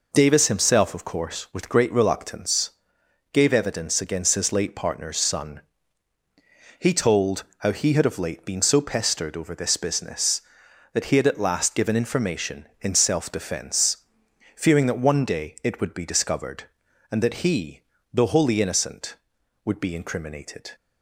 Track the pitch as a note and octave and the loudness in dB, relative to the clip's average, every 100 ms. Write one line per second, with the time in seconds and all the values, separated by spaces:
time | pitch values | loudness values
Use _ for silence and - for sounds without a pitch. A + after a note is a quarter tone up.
0 | _ D3 C#3+ D3 - G2+ - A#2 F#2+ F2 | _ 4 6 6 4 0 4 4 4 -2
1 | - F2 E2 - - F#2 - A#2+ A#2+ A#2+ | -8 -6 -6 -10 -10 -12 0 2 2 2
2 | G#2 D2 - - F#2 - - _ _ _ | 2 2 -6 -12 -4 -4 -4 _ _ _
3 | _ _ _ C#3 C#3 B2 G2 E2+ E2 - | _ _ _ 4 4 4 0 -6 -4 -4
4 | F#2+ F#2 F2+ G2+ F#2+ G2 G2+ - F2 C#2+ | -4 -2 0 0 0 0 -2 -4 -6 -4
5 | D#2+ - - E2+ D2+ D2 _ _ _ _ | -8 -4 -2 -2 -8 -14 _ _ _ _
6 | _ _ _ _ _ _ - _ F3+ F3 | _ _ _ _ _ _ -20 _ 0 2
7 | A#2+ G#2 F#2+ F#2+ - _ G#2 G2 D3+ D3 | 4 4 2 -2 -10 _ -2 0 2 4
8 | C3+ - E2+ E2 - F#2 - C#3+ C#3+ A#2 | 2 0 -6 -6 -8 -2 2 2 2 -4
9 | - - D#2+ E2 D#2+ E2+ E2+ - E2+ - | -2 -4 -6 -8 -10 -8 -4 -2 -2 -6
10 | - - - - _ _ _ _ _ A2+ | -8 -4 -4 -4 _ _ _ _ _ -6
11 | - C#3 C3+ - G2 F2 - - A2 A2+ | 2 4 4 2 -2 0 -2 0 0 0
12 | A#2+ C3 G2+ D#2+ - C#2+ - _ G2 F2 | -2 -2 -2 -4 -8 -10 -16 _ -2 0
13 | - F2 - D#2+ - D2+ C2+ - - - | 2 0 -4 -10 -8 -10 -6 -2 -2 -2
14 | _ _ _ _ _ - D#3+ D3 C3 A#2+ | _ _ _ _ _ 0 4 6 4 2
15 | C3 C#3+ B2 E2+ D#2 - A#2+ - F#2+ - | 2 2 0 -2 -4 -4 -4 -2 -6 -6
16 | E2+ E2 - D2+ C2+ C#2 - _ _ _ | -4 -4 -2 -4 -6 -12 -18 _ _ _
17 | _ A2 A#2 - F3 D3 D2+ - _ _ | _ 0 0 0 0 0 -4 -14 _ _
18 | _ - A#2 D#3 C#3+ G#2+ F#2+ F2 - - | _ 2 4 4 4 2 2 -2 -4 -10
19 | - - _ _ _ _ - G2+ F#2+ E2+ | -16 -16 _ _ _ _ -6 -2 -4 -4
20 | - F#2 D#2 D2 C#2+ - - - _ _ | -6 -8 -8 -12 -14 -16 -18 -20 _ _